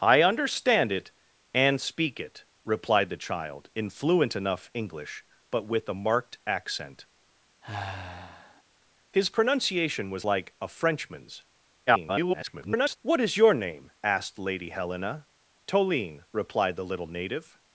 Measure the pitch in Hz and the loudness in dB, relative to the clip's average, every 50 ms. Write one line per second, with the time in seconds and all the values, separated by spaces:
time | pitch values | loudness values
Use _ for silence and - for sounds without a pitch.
0 | 95 107 127 147 165 185 220 233 294 - - - - 254 233 185 131 101 98 95 | 6 6 6 8 6 4 2 0 -4 -4 -6 -2 2 2 4 4 2 2 0 -4
1 | - - _ _ _ _ _ _ _ _ - 127 131 139 139 131 - - - - | -4 -8 _ _ _ _ _ _ _ _ 2 4 4 4 4 2 -4 -8 -4 -4
2 | 165 143 - - - - _ - - _ _ _ _ 110 110 90 - - 110 104 | -4 -4 -4 -8 -12 -12 _ -20 -20 _ _ _ _ -2 -2 -2 2 4 4 4
3 | 101 92 90 80 - - 98 85 80 76 71 69 _ - _ 113 110 101 - - | 4 2 -4 -8 -6 -6 -4 -4 -4 -8 -10 -12 _ -10 _ -6 -6 -6 -6 -2
4 | - 151 180 180 147 117 - 104 98 98 92 90 - - _ 120 110 - 80 76 | 2 2 4 4 4 2 0 -2 0 0 -2 -2 -6 -10 _ -8 -8 -6 -8 -10
5 | 73 - - - _ _ _ _ _ _ - 117 104 107 113 110 - - 95 98 | -10 -10 -12 -14 _ _ _ _ _ _ -4 -4 -2 0 -2 -2 0 -2 -8 -2
6 | 101 107 113 123 123 _ - _ _ 107 98 92 - - - - 73 69 67 - | 0 2 2 2 0 _ -20 _ _ -4 -4 -4 -4 -8 -8 -8 -10 -12 -16 -20
7 | - _ _ _ _ _ _ _ _ _ _ _ - - 104 104 98 95 95 95 | -20 _ _ _ _ _ _ _ _ _ _ _ -14 -12 -10 -8 -8 -8 -10 -10
8 | 92 90 90 90 90 87 - - - - - _ _ _ _ _ _ _ _ _ | -12 -14 -14 -16 -16 -18 -20 -20 -20 -20 -20 _ _ _ _ _ _ _ _ _
9 | _ _ - 190 196 - - 226 220 247 285 262 - - 190 175 165 151 - - | _ _ 0 0 0 2 2 2 4 4 2 2 0 0 0 0 0 0 -2 -4
10 | 101 98 95 92 92 104 101 98 87 - _ _ 101 95 - - - 165 160 - | -6 -6 -6 -2 0 2 2 2 0 -6 _ _ -10 -10 -6 0 0 0 0 0
11 | - _ - 71 - - - - _ _ _ _ _ _ _ _ _ - 120 - | -8 _ -14 -18 -16 -18 -20 -20 _ _ _ _ _ _ _ _ _ 4 4 4
12 | 85 - 98 135 175 180 180 - - - - - - 196 220 233 269 294 - _ | 2 -2 -2 -2 0 0 -2 -2 -4 -12 -12 -12 -4 -2 0 0 0 0 -2 _
13 | - 233 330 330 240 180 - 190 220 220 185 120 101 90 78 71 65 - _ _ | 0 0 2 2 2 0 4 6 6 6 6 4 0 -4 -6 -10 -18 -20 _ _
14 | - 104 101 95 92 - _ - 95 95 95 90 90 - - 95 90 87 90 90 | 0 0 0 0 -2 -8 _ -6 -4 -4 -4 -4 -6 -8 -6 -6 -6 -4 -4 -4
15 | 95 104 139 156 147 _ _ _ _ _ _ _ _ - - 202 196 190 175 127 | -4 -6 -6 -8 -12 _ _ _ _ _ _ _ _ -2 0 0 2 2 0 -2
16 | 101 85 76 71 - _ - 107 98 - - 113 98 92 87 90 92 90 95 87 | -4 -6 -10 -16 -20 _ -6 -6 -6 -2 0 0 0 0 0 -4 -6 -6 -6 -6
17 | 87 80 85 87 92 98 120 156 165 - - _ _ _ | -6 -8 -6 -8 -6 -6 -6 -8 -8 -14 -20 _ _ _